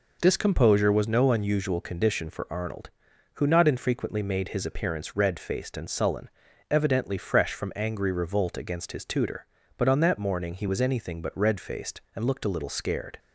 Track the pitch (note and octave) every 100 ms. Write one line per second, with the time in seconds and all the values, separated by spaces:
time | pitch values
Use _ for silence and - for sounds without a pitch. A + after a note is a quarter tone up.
0 | _ _ A2+ - G#2 - A#2 G#2 G#2 G#2
1 | G#2+ A2+ C3+ A2+ G#2 G2+ F#2+ E2+ - F2
2 | A2 - D#2+ - - F2 F2+ - - _
3 | _ _ _ - D3 E3 D#3 B2+ - A#2+
4 | - G#2+ G2 F#2+ F#2+ G2+ F#2+ - G2 D#2+
5 | - G2 G2+ E2 - C#2 - D#2 E2 -
6 | G#2 C2+ - _ _ _ _ D3+ D3 C3
7 | - G2 - A#2+ F2+ - G2+ - A2 G#2+
8 | G2 F2+ F2 G2+ F2+ - D2+ F2 - -
9 | - D3 A#2+ - _ _ _ - B2+ C#3
10 | E3 C#3 G2+ F2+ F2 F2 G2+ F#2+ B2+ B2+
11 | - E2+ E2 - G#2+ G#2 - A#1+ - -
12 | _ - A#2 C3 G#2+ E2+ C#2+ - - D#2
13 | - - _